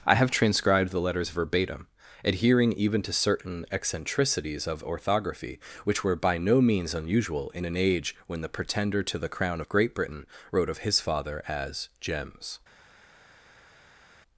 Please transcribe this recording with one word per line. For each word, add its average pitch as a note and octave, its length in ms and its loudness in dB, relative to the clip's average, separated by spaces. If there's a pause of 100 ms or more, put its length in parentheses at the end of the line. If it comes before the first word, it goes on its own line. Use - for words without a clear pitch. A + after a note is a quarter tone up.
I G2 100 6
have B2 160 4
transcribed G2 600 2
the F#2 100 0
letters F2 280 -2
verbatim, E2+ 560 -2 (400)
adhering A#2 480 4
even G#2 300 0
to F#2+ 100 -6
certain F2+ 580 0
eccentricities D#2 960 -2
of D#2 180 -4
orthography E2+ 760 -2 (240)
which - 200 0
were F#2 120 2
by F2 240 0
no G#2 200 4
means F#2+ 360 4
unusual E2 560 -2
in F2 140 -6
an E2+ 120 -4
age F#2 380 2 (100)
when E2+ 160 -6
the D#2+ 80 -8
Pretender G2+ 540 -2
to - 160 -4
the D#2+ 100 -4
crown F2 320 -2
of D#2 100 -8
Great A2 260 2
Britain D2 300 -4 (260)
wrote F2 180 2
of - 100 -6
his G2+ 220 0
father D2 460 -4
as C#2+ 420 -8 (100)
Gems. - 600 -8 (1800)